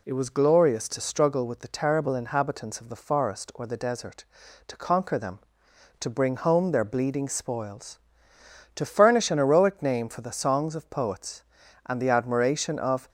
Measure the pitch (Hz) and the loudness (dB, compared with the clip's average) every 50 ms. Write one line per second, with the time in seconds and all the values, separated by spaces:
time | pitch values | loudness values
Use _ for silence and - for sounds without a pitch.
0 | _ - 131 131 135 127 _ 147 139 147 160 175 170 147 113 110 - - - - | _ -6 -4 -4 -4 -4 _ 2 4 6 6 6 6 6 4 0 -6 -8 -8 -8
1 | - - - - 151 147 139 135 123 117 120 - - - - - 156 147 151 160 | -8 -6 2 2 2 2 2 -2 -4 -4 -6 -10 -12 -14 -8 -2 0 0 0 0
2 | 147 135 131 127 120 120 - 143 139 147 - - - 110 - - 117 117 120 - | 0 -2 -2 -4 -4 -2 0 0 0 0 -4 -8 -10 -10 -12 -12 -12 -14 -14 -16
3 | - - 151 147 135 107 95 - - - _ - 123 110 120 107 127 123 123 - | -4 -2 0 0 0 0 -2 -6 -14 -16 _ -12 -8 -8 -6 -6 -4 -6 -6 -6
4 | - 98 - - - _ _ - - - - - _ - - - - - 175 185 | -10 -14 -16 -18 -20 _ _ -20 -20 -20 -20 -20 _ -20 -18 -14 -2 0 0 0
5 | 185 - 165 117 110 95 92 101 _ _ _ _ _ _ _ _ - _ _ _ | 0 -2 -4 -4 -4 -6 -10 -10 _ _ _ _ _ _ _ _ -20 _ _ _
6 | - 135 113 139 135 131 127 - - 170 165 175 185 185 156 120 107 104 135 127 | -10 -6 -2 0 0 0 0 0 2 2 4 4 2 2 0 0 0 0 -2 -2
7 | 131 135 135 143 139 131 - - - - 123 113 107 104 101 113 - - - _ | -2 0 -2 -4 -6 -4 -6 -8 -6 -6 -6 -6 -8 -10 -12 -14 -16 -20 -20 _
8 | _ _ _ _ _ _ _ _ - - - - - _ _ - 147 - - - | _ _ _ _ _ _ _ _ -20 -20 -20 -20 -20 _ _ -8 -8 -4 6 6
9 | 202 226 240 233 - - 165 147 139 135 147 170 190 196 196 _ 151 139 127 120 | 8 8 8 4 2 0 0 2 4 6 6 6 6 4 0 _ -4 -2 -2 -2
10 | 117 110 - - 113 98 - - - 143 131 139 151 160 156 160 - _ - 151 | -4 -6 -10 -12 -12 -10 -10 -4 -2 0 0 0 -2 -4 -8 -10 -12 _ -6 -4
11 | 127 104 92 - - - - - _ _ _ _ - - _ _ _ - 127 120 | -4 -4 -4 -6 -10 -14 -14 -16 _ _ _ _ -20 -20 _ _ _ -6 -4 -2
12 | 123 131 123 120 117 123 120 120 120 127 147 151 - - 156 - - 131 131 127 | 2 4 4 2 2 2 2 2 2 2 2 0 -2 -4 -4 -4 -2 -2 -2 -2
13 | - _ | -4 _